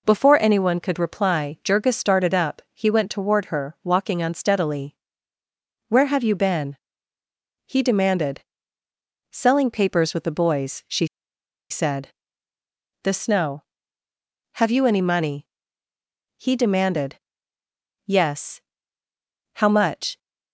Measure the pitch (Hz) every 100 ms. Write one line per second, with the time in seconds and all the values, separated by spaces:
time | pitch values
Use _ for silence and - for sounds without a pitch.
0 | - 214 277 294 214 208 185 175 - 170
1 | 170 - 196 165 147 156 - 202 254 240
2 | - 190 180 185 156 - _ _ 214 220
3 | 214 - 196 208 196 151 139 - 175 180
4 | - 175 165 165 - 196 156 147 143 _
5 | _ _ _ _ _ _ _ _ _ 233
6 | 277 277 226 190 196 170 143 143 _ _
7 | _ _ _ _ _ _ _ 262 262 208
8 | 190 185 143 139 _ _ _ _ _ _
9 | _ _ _ - 247 285 262 - 190 175
10 | 160 165 170 151 170 143 135 - _ -
11 | 160 _ _ _ _ _ _ - 156 139
12 | 139 _ _ _ _ _ _ _ _ _
13 | 196 196 - 208 156 139 _ _ _ _
14 | _ _ _ _ _ - 226 247 262 202
15 | 180 175 156 143 _ _ _ _ _ _
16 | _ _ _ _ - 254 220 190 190 165
17 | 139 - _ _ _ _ _ _ _ _
18 | - 190 160 143 - - _ _ _ _
19 | _ _ _ _ _ - 208 208 180 -
20 | - - _ _ _